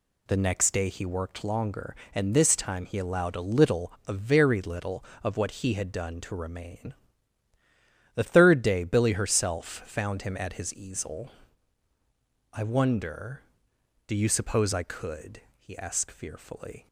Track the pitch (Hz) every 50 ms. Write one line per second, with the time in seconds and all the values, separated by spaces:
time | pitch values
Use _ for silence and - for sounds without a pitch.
0 | _ _ _ _ _ - 101 98 95 92 90 - - - - 101 95 92 - -
1 | 98 92 90 92 92 - - - - 104 107 113 113 104 95 - - - - -
2 | - - - - 101 98 107 143 160 - - - - - 95 90 90 - - 98
3 | 92 90 92 92 87 87 - 90 90 95 110 135 156 - 92 82 87 - - -
4 | _ - 104 95 104 117 143 156 151 139 120 98 92 95 85 87 87 95 92 -
5 | - - - - - 107 101 110 104 98 - - - 127 107 98 101 92 - 90
6 | 85 85 82 85 85 - 104 87 82 80 87 85 85 87 - - - - - _
7 | _ _ _ _ _ _ _ _ _ _ _ _ _ _ _ _ _ _ _ _
8 | _ _ _ 120 117 - - 175 175 180 170 131 110 110 95 90 87 85 - 120
9 | 117 113 104 101 104 - - - - 92 82 85 - - - - - - - 117
10 | 104 101 101 95 - 101 95 98 98 92 - - 92 - - - 101 98 92 90
11 | - - 76 90 123 - - - - _ _ _ _ _ _ _ _ _ _ _
12 | _ _ _ _ _ _ _ _ _ _ - 117 107 107 117 131 131 131 123 101
13 | 92 80 76 - 98 117 135 - _ _ _ _ _ _ _ _ _ _ _ _
14 | _ - 104 101 104 110 - - 107 - - 113 107 98 98 90 85 - - -
15 | - 87 78 76 - 95 107 - _ _ _ _ _ - 95 - 95 85 - -
16 | - - - - - 78 - - - - - - - - - - _ _